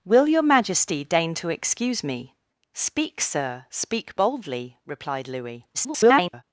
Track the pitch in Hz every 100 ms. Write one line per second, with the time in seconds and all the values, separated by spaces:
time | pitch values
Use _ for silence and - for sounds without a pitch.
0 | 180 240 294 320 302 262 202 180 - 151
1 | 143 170 165 165 175 156 - - 247 240
2 | 143 123 123 _ _ _ _ - - -
3 | 311 - - 151 135 123 127 - - 226
4 | - - 202 269 147 123 123 _ - 147
5 | 147 135 135 131 120 120 _ - 262 302
6 | 226 262 180 139 _